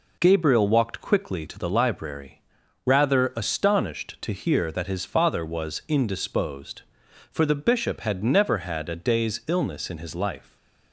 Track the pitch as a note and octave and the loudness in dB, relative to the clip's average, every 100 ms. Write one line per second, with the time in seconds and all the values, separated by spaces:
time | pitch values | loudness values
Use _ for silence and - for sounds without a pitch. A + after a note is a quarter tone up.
0 | _ _ F3+ F#3+ D3+ A#2+ G#2 A2+ A2+ - | _ _ 4 6 6 4 6 4 2 -6
1 | - G3+ - F2 D#2 - F2 G#2 B2 F#2+ | 0 0 0 -6 -6 -6 -2 2 0 -2
2 | D#2 C#2+ C#2 _ _ _ _ _ - C3+ | -8 -8 -12 _ _ _ _ _ 2 2
3 | C#3+ C3+ B2+ - - - G3+ G3+ F#2+ D2 | 4 2 2 -2 -6 0 2 2 0 -6
4 | - - - F#2+ F3 C3+ E2 E2 F2+ F#2 | -14 -10 -8 -4 0 0 0 -4 -4 -4
5 | - D#3+ E3 G2+ D#2+ E2 D#2+ - - D3 | -2 0 2 0 -4 -4 -4 -8 -2 0
6 | A#2 F#2+ - A2+ E2 C#2 - - _ _ | 0 -2 -4 -2 -2 -6 -14 -18 _ _
7 | _ - - - D3+ D3 A#3 A#3+ - F2 | _ -20 -12 -2 0 2 2 0 -2 -4
8 | A2 F#2+ A2 F3 G#3 G2+ E2+ D#2+ D#2 E2+ | -4 0 2 2 2 -2 -2 -6 -4 -4
9 | A#2+ A2+ A2+ - - F3+ A#2 D2+ - E2 | 0 0 0 -4 -4 -2 -2 -4 -8 -8
10 | E2 E2 G2 C#2+ _ _ _ _ _ | -8 -4 -4 -4 _ _ _ _ _